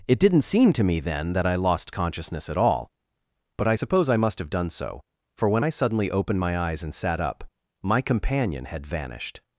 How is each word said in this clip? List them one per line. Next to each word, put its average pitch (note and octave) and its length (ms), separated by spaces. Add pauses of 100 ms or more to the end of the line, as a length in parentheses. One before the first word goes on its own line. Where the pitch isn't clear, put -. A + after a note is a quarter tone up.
It B2 120
didn't F3+ 240
seem A3 300
to A#2 100
me F2 160
then D#2 340
that F2+ 140
I F2+ 80
lost F2+ 360
consciousness E2+ 580
at D2+ 80
all, E2 300 (680)
but G#2+ 100
I A2 80
suppose C#3+ 360
I A#2 80
must A2 220
have E2 100
done F2 200
so, A#1 320 (360)
for G#2+ 120
when A2 160
I D#3 80
suddenly A2 400
opened G2 300
my F2 200
eyes E2+ 240
and D#2 120
sat E2+ 260
up D2+ 240 (420)
my A2+ 140
companion A2+ 640
had C#2+ 220
vanished. C#2 560 (160)